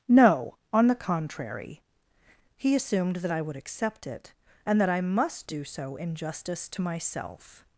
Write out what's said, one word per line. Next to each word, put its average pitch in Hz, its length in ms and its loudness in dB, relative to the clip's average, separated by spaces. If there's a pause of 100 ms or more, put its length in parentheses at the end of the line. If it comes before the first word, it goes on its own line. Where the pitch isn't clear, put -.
"No. 226 500 6 (160)
On 226 140 6
the 247 80 4
contrary 147 880 -6 (720)
he 269 180 2
assumed 185 420 0
that 175 140 -4
I 160 100 -2
would 151 140 -6
accept - 520 -8
it, - 260 -12 (320)
and 214 140 2
that 190 100 4
I 180 120 0
must 202 480 -2
do 147 180 -8
so 135 320 -10
in 165 180 -6
justice 160 540 -8
to - 120 -8
myself. - 840 -8 (120)